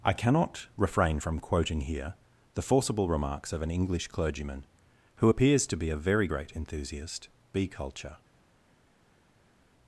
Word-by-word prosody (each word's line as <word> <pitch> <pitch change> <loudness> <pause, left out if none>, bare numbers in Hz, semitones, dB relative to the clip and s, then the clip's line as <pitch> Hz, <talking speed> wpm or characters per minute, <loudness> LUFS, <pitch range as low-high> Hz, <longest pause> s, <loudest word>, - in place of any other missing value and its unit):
I - - +4
cannot - - +2
refrain 80 -2 +3
from 80 +1 -3
quoting 80 -3 0
here, 70 -1 -6 0.4
the - - -3
forcible 110 -7 +3
remarks 75 -3 -2
of 85 - -4
an 80 0 -3
English 90 -1 -1
clergyman, 70 -3 -4 0.5
who 115 - +6
appears 130 +3 +7
to - - -2
be 80 - -3
a 80 - -2
very 95 +6 +3
great 80 -3 -4
enthusiast 75 -1 -8 0.2
bee 95 -1 0
culture. 75 -7 -10
80 Hz, 140 wpm, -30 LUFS, 75-95 Hz, 0.5 s, appears